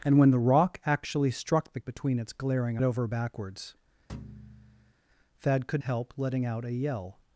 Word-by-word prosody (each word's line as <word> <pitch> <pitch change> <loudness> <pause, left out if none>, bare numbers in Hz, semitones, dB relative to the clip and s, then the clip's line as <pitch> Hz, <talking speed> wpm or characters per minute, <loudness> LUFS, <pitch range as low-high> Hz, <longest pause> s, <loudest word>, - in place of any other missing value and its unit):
And 140 -1 +5
when 140 -1 +10
the 125 - +4
rock 145 +9 +4
actually 145 -2 +1
struck 160 +6 -1
the 130 - -7
between 125 +1 -3
its 115 -1 -8
glaring 125 -3 -2
it 125 - -1
over 125 -2 +1
backwards, 115 -4 -7 1.7
Thad 135 -4 +1
could 150 -3 -3
help 125 -3 -4
letting 130 -2 -2
out 115 0 -4
a 120 - -6
yell. 120 -8 -5
130 Hz, 165 wpm, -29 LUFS, 120-140 Hz, 1.7 s, when